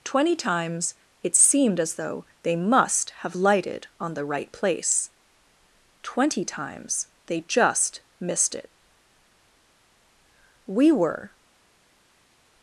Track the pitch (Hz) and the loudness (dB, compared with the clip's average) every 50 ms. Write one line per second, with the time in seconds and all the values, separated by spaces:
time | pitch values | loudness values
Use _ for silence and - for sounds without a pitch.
0 | _ - - 269 294 349 349 320 - - 175 170 165 165 170 165 170 - - _ | _ 0 0 2 2 2 0 0 0 -2 -2 -2 -2 -4 -4 -6 -6 -8 -8 _
1 | _ _ _ _ - 175 - - - - - 277 277 226 185 175 160 160 - - | _ _ _ _ -6 0 4 4 6 6 6 4 4 4 4 2 -2 -2 -4 -8
2 | 160 151 - - - _ _ _ - 170 170 170 175 202 254 247 - - - - | -8 -8 -8 -10 -12 _ _ _ -4 -2 -2 0 0 4 4 4 4 4 0 -2
3 | - - - - - 190 185 180 185 196 208 190 - - - - - - _ _ | -2 -4 -10 -8 -8 -6 -2 2 4 4 4 4 0 -4 -8 -10 -12 -16 _ _
4 | 190 170 160 143 147 143 147 139 - - - - - 196 160 - - - - - | -8 -6 -6 -6 -6 -4 -4 -6 -6 -8 -8 -2 -2 -2 0 0 -2 -2 -2 -2
5 | - - _ _ _ _ _ _ _ _ _ _ _ _ _ _ _ _ _ _ | -4 -6 _ _ _ _ _ _ _ _ _ _ _ _ _ _ _ _ _ _
6 | - - - 247 269 302 - 220 175 - - - 143 135 - 65 - - - - | -16 -6 -2 0 0 0 0 -2 -6 -6 -8 -10 -10 -10 -12 -14 -10 -8 -6 -6
7 | - _ _ _ _ - 175 165 165 - - 240 214 147 - - - - - - | -8 _ _ _ _ -6 -6 -6 -4 -2 2 2 2 2 2 0 -4 -4 -6 -12
8 | _ _ _ _ 180 175 175 - - - - - - _ _ _ _ _ _ _ | _ _ _ _ -6 -4 -2 0 -2 -2 -2 -8 -12 _ _ _ _ _ _ _
9 | _ _ _ _ _ _ _ _ _ _ _ _ _ _ _ _ _ _ _ _ | _ _ _ _ _ _ _ _ _ _ _ _ _ _ _ _ _ _ _ _
10 | _ _ _ _ _ _ _ _ _ _ _ _ _ - 190 226 285 320 311 214 | _ _ _ _ _ _ _ _ _ _ _ _ _ -4 2 4 6 6 6 4
11 | 170 151 - - - 202 _ _ _ _ _ _ _ _ _ _ _ _ _ _ | 2 0 0 -6 -12 -16 _ _ _ _ _ _ _ _ _ _ _ _ _ _
12 | _ _ _ _ _ _ _ _ _ _ _ _ | _ _ _ _ _ _ _ _ _ _ _ _